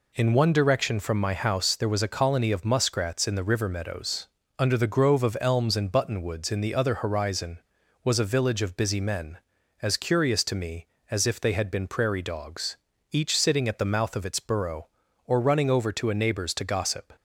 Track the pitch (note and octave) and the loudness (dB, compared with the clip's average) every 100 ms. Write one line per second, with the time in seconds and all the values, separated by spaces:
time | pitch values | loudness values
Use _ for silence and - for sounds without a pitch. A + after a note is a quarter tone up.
0 | _ - A#2 A#2+ E3 D#3 C#3 C3 - A2+ | _ 0 4 4 4 4 4 2 0 -2
1 | - G#2+ G2 F#2+ A#2 F#2+ - - A2+ G#2 | 0 0 0 0 0 0 -2 0 0 0
2 | G#2+ - C3+ C#3 A2+ G2 G#2+ B2+ - - | -2 0 2 2 2 0 0 0 0 -2
3 | E2+ - - G2 F#2 A2+ G#2 F2 E2+ F2 | -4 -2 -2 -2 0 0 0 -4 -8 -8
4 | - - - _ _ - C3 B2 A#2 B2+ | -8 -8 -10 _ _ -2 2 2 2 4
5 | C#3 C#3+ A#2+ G#2 B2+ B2+ A#2 G#2 G2+ C3 | 4 4 2 0 0 2 2 0 2 0
6 | - G2+ E2+ E2 D#2+ G#2 G#2+ A2 C3 G#2+ | 0 -4 -4 -6 -4 -2 -2 0 0 0
7 | G#2+ G#2 G2+ F#2 E2+ E2+ _ _ _ _ | -2 0 -2 -4 -8 -12 _ _ _ _
8 | B2+ A2+ G2+ C3 B2+ A2 G2+ F2+ G#2 G2+ | 0 0 2 2 2 0 -2 -2 -2 0
9 | G2+ G2 D#2 F2 _ _ _ _ G#2+ - | -2 -4 -6 -14 _ _ _ _ -4 -4
10 | - E3+ D3 G#2+ - G2 E2+ E2+ - _ | 0 2 2 0 -2 -4 -6 -10 -14 _
11 | _ G#2+ A#2+ - A#2 G2+ G2+ G2+ F#2+ - | _ -2 0 0 0 0 -2 -4 -4 -2
12 | A2 G2 F2+ E2 D2 E2 - - _ _ | 0 0 -4 -8 -10 -8 -10 -10 _ _
13 | _ D3+ D#3 - - C#3+ A#2+ - G2+ G#2+ | _ -2 0 0 2 2 -2 0 0 2
14 | A2+ G#2+ F#2 - - A2 F2 D#2+ - _ | 0 -4 -6 -8 -2 -2 -2 -6 -12 _
15 | _ _ - B2 B2+ D3+ C#3 C3 A2 - | _ _ 0 2 4 2 4 2 0 -2
16 | A#2 G#2 A2 G#2 F2 - F#2+ G2 - - | 0 2 2 0 -4 -4 -2 -2 -2 -6
17 | _ - | _ -20